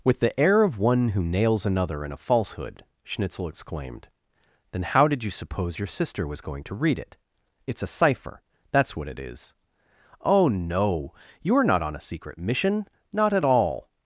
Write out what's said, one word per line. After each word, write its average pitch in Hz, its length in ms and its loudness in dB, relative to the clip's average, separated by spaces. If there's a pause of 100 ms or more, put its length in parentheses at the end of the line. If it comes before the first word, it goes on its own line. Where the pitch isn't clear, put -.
With 127 160 2
the - 200 0
air 202 240 4
of 139 160 0
one 120 300 4
who 98 120 0
nails 104 420 2
another 90 400 0
in 71 80 -6
a 71 60 -10
falsehood, 85 680 -2 (200)
Schnitzel 95 440 -4
exclaimed: 67 600 -10 (640)
"Then, 92 100 -4
how 135 260 4
did 139 160 -2
you 107 60 -4
suppose 87 480 -6
your 98 220 -8
sister 85 260 -2
was 73 160 -8
going 71 220 -10
to 104 180 -8
read 147 160 2
it? - 200 -14 (500)
It's - 160 -6
a - 100 -6
cipher, - 480 0 (300)
that's 139 240 2
what 73 120 -6
it 65 120 -10
is. 62 340 -12 (680)
Oh, - 260 4
no, 90 680 0 (300)
YOU'RE 247 220 2
not 92 180 4
on 76 120 -4
a - 120 -10
secret - 320 -10
mission! 190 480 -2 (260)
Not 214 180 2
at 190 140 2
all!" 107 460 2 (140)